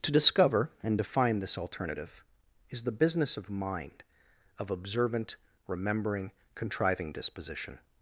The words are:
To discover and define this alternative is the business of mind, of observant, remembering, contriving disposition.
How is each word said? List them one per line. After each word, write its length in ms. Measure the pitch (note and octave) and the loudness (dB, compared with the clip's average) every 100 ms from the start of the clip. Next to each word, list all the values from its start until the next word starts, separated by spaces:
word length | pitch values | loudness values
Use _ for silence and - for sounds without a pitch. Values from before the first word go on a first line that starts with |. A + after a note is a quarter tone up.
To 80 | - | 4
discover 600 | D3 - - E3+ A2 D3+ _ | 6 6 8 6 6 0 _
and 160 | A2 G#2+ | 0 0
define 440 | G#2 C3+ A#2+ G#2+ | 2 2 2 2
this 180 | F#2+ - | -2 -6
alternative 680 | F2 - F2+ D2+ E2 - _ _ _ _ _ | -8 -6 -4 -4 -8 -14 _ _ _ _ _
is 140 | B2 | -6
the 80 | A#2 | -6
business 440 | A2 E3 E3 C#3+ - | 2 2 2 -2 -4
of 140 | F#2+ | -6
mind, 540 | G2+ F#2+ F#2 C#2+ - - _ _ _ _ - | -4 -4 -4 -8 -14 -20 _ _ _ _ -10
of 120 | F#2+ | -4
observant, 680 | F2+ F#2+ A2+ A#2+ A#2 A2+ - _ _ - | -4 -2 0 2 0 -4 -10 _ _ -8
remembering, 640 | F2+ G2+ G#2+ G#2 G2+ F#2+ _ _ | -2 0 0 0 -2 -6 _ _
contriving 580 | - G#2+ - F#2+ F#2 D#2+ | -8 -6 0 2 2 -4
disposition. 680 | - - - D#2 D2+ - C#2 _ _ | -6 -6 -8 -10 -10 -10 -14 _ _